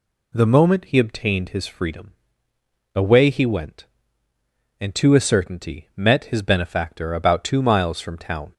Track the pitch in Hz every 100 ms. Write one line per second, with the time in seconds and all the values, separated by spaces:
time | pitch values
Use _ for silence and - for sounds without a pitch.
0 | _ _ _ 113 110 135 170 190 - 131
1 | 113 - 110 98 90 98 - _ 85 92
2 | 95 _ _ _ _ _ _ _ _ 98
3 | 98 123 143 139 127 98 80 - _ _
4 | _ _ _ _ _ _ _ _ 101 -
5 | 143 139 - 104 87 87 - 73 _ -
6 | 101 139 - 113 98 92 87 90 85 -
7 | 80 90 87 85 - 131 127 104 85 80
8 | - 85 - 80 73